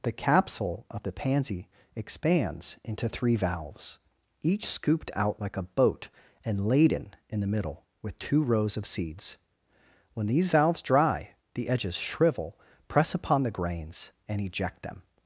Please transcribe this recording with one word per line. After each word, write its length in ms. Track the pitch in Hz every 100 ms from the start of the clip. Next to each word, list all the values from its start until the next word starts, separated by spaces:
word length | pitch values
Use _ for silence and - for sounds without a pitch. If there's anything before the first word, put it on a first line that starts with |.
The 80 | 120
capsule 760 | - 143 160 - - 95 87 -
of 140 | 107
the 80 | 98
pansy 580 | - 131 143 131 90 - _ _
expands 800 | - 104 - 156 175 95 - - -
into 240 | - 107 117
three 280 | - 123
valves, 640 | 117 90 80 76 - - - _ _ _ _
each 240 | 160 208
scooped 460 | - - - 165 -
out 240 | 95 104 -
like 160 | 101
a 80 | 95
boat 460 | 90 - 123 80 - _ - _
and 220 | 120 101
laden 500 | 101 135 160 73 101 - _
in 100 | 107
the 140 | 101
middle 320 | 107 80 71 _ _
with 160 | 107 -
two 240 | - 147
rows 360 | 139 110 107 107
of 100 | 101
seeds. 500 | - 82 80 - - _ _ _ _ _ _ _
When 100 | -
these 240 | 104 135 185
valves 320 | 156 156 165
dry, 540 | - 131 156 80 - _ _
the 160 | - 120
edges 280 | - 95 -
shrivel, 600 | - - 165 - 78 - _ _ _
press 260 | - 160
upon 300 | - - 143
the 80 | 123
grains 600 | 95 87 85 78 - - _ -
and 140 | 104
eject 400 | 95 - 95 -
them. 220 | - 87 _ _